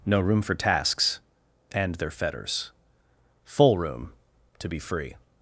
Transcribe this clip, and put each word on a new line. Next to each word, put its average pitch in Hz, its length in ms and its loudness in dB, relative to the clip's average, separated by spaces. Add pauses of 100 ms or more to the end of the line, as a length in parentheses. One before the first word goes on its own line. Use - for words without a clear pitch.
No 101 140 4
room 104 220 4
for 98 140 -2
tasks - 640 0 (520)
and 92 240 -2
their 78 160 -4
fetters: - 600 -6 (720)
Full 131 340 6
room 67 340 -6 (460)
to - 100 -6
be 82 100 -4
free. 73 380 -6 (260)